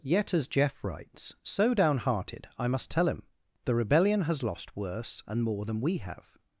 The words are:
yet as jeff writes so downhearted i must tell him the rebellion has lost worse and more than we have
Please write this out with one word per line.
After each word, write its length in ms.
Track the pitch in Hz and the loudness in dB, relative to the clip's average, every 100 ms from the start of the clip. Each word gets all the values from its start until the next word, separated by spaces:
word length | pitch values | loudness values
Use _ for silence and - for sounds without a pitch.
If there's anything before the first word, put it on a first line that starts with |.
yet 300 | 131 190 - | 2 0 2
as 140 | 170 131 | 0 2
jeff 360 | 135 139 - | 2 0 0
writes 520 | 98 76 - - - - | -8 -8 -12 -10 -10 -8
so 320 | - - 226 | -6 2 2
downhearted 720 | 220 156 127 131 104 - - - - | 4 2 2 0 0 -4 -12 -14 -4
i 100 | 123 | -2
must 220 | 127 - | -2 0
tell 180 | - 175 | 2 2
him 200 | 92 - _ _ _ | -2 -10 _ _ _
the 100 | - | -2
rebellion 480 | 120 107 151 196 208 | 0 4 4 4 2
has 180 | 156 151 | 0 0
lost 340 | 120 87 - | -2 -4 -8
worse 460 | - 95 98 120 - - | -6 -4 -4 -4 -6 -4
and 160 | 110 | -2
more 220 | 113 104 | 0 -2
than 140 | 104 110 | -2 -2
we 180 | 139 185 | -2 -2
have 420 | 104 - - _ _ _ | -6 -10 -14 _ _ _